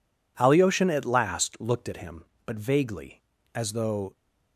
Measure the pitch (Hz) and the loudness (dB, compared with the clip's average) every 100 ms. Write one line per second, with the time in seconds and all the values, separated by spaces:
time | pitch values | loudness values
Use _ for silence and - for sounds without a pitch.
0 | _ _ _ - 127 156 185 - 185 147 | _ _ _ 2 6 6 6 2 0 0
1 | 123 123 110 87 - - 110 120 - 92 | 0 0 0 -2 -4 -4 -4 -4 -4 -10
2 | 90 80 - _ - 107 107 143 123 90 | -12 -14 -18 _ -12 -8 0 0 0 -8
3 | 69 - _ _ _ 120 110 113 110 104 | -12 -20 _ _ _ -6 -4 -2 -2 -2
4 | 98 _ _ _ _ | -6 _ _ _ _